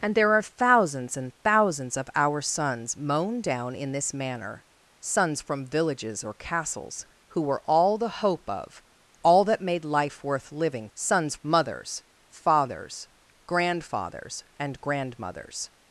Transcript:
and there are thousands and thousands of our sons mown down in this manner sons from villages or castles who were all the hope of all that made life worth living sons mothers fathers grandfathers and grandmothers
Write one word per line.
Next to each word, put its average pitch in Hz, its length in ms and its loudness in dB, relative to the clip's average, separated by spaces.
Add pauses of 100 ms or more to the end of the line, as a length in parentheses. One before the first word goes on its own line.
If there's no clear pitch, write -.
and 208 140 -2
there 214 160 6
are 214 100 6
thousands 190 720 2
and 131 160 -6 (120)
thousands 190 520 2
of 135 200 -4
our 147 260 2
sons 131 560 -2
mown 156 420 -2
down 127 360 -4
in 135 160 -6
this 139 220 -4
manner 123 520 -8 (340)
sons 165 420 0
from 139 240 -6
villages 127 580 -2
or 107 100 -8
castles - 760 -8 (220)
who 170 120 -2
were 139 240 0
all 180 320 4
the 214 240 -4
hope 190 260 0
of - 360 -8 (400)
all 175 200 8
that 208 160 2
made 175 240 -2
life 147 400 0
worth 139 280 -2
living 147 420 -2
sons 160 480 0
mothers 147 640 0 (240)
fathers 135 800 0 (400)
grandfathers 175 960 -2 (160)
and 139 200 -4
grandmothers 120 920 -6 (180)